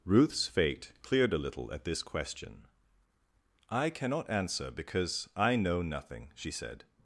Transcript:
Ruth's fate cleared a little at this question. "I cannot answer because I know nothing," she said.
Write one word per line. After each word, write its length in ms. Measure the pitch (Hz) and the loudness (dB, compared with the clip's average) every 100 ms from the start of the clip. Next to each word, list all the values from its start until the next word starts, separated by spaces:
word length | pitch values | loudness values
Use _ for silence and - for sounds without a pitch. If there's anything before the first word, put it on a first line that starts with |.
Ruth's 420 | 90 107 151 - - | 8 6 6 2 0
fate 460 | - 78 64 - - | 2 2 0 -12 -18
cleared 300 | - 131 123 | 0 4 4
a 40 | 82 | 2
little 340 | 69 - 58 | -2 -6 -8
at 140 | 71 | -6
this 160 | - 80 | -4 -4
question. 640 | - 80 73 - - - - _ _ _ _ _ _ _ _ _ _ | -4 -4 -4 -8 -14 -16 -20 _ _ _ _ _ _ _ _ _ _
"I 200 | 117 160 | -2 -2
cannot 400 | 160 131 151 - | -2 -2 -2 0
answer 420 | 107 90 - 65 | 0 0 -4 -6
because 580 | 64 - 95 87 - - | -8 -2 0 0 -4 -8
I 200 | - 110 | 0 2
know 260 | 123 92 90 | 2 2 2
nothing," 500 | 85 71 - 58 65 | 0 -4 -8 -14 -14
she 160 | - - | -10 -8
said. 340 | - 60 55 - _ | -8 -10 -12 -20 _